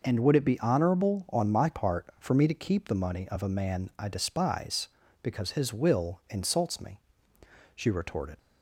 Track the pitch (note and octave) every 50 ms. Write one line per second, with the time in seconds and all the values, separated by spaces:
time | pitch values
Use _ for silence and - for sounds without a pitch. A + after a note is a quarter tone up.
0 | - C3 B2 A2+ A#2 C#3+ D3 D3 C#3 C3+ B2+ - - A#2 B2 C#3+ D#3+ F3 F#3 F3+
1 | G3 G3+ G3+ G3+ F3+ - - A#2 G#2+ G#2 G#2+ G#2+ C#3+ D#3+ - - - F#2+ F2 F2
2 | - - _ _ - - B2+ C3+ D3 D#3 D#3+ - - - - G#3 - - A2 F#2+
3 | F#2 F2+ F2+ F2+ F#2+ - G2+ F#2+ G2+ G2 F#2+ G2 G2 F#2+ F#2 F2+ F#2 - _ -
4 | A2 G#2 - - - - _ D#3+ F#3 D#3 - - - - - - - - _ _
5 | _ _ _ _ - A#2 - - G2+ - - D#3 C3+ A#2 A2 G#2+ C#3+ F3 C#3+ F#2
6 | E2+ E2+ F#2 - _ - - G2 F2+ - - E3 F3 D#3+ - - - - G2 -
7 | _ _ _ _ _ _ _ _ - _ - - - _ _ - - A#2+ G2 F2
8 | E2 - - D#2+ C#2 D2 D2 _ _ _ _ _